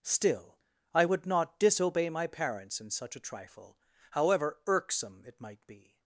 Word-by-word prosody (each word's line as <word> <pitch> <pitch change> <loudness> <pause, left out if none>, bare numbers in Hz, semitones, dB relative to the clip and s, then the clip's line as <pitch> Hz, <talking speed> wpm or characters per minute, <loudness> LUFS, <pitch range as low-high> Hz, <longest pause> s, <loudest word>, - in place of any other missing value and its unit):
Still, - - +1 0.4
I 170 +1 +7
would 185 +1 +1
not 170 -2 0
disobey 180 -5 +4
my 165 +1 -3
parents 105 -12 -5
in 110 -1 -16
such - - -5
a - - -14
trifle, - - -14 0.4
however 150 -1 +2
irksome 165 - -1
it 120 0 -21
might 105 -1 -17
be. 100 -1 -24
160 Hz, 160 wpm, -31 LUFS, 105-175 Hz, 0.4 s, I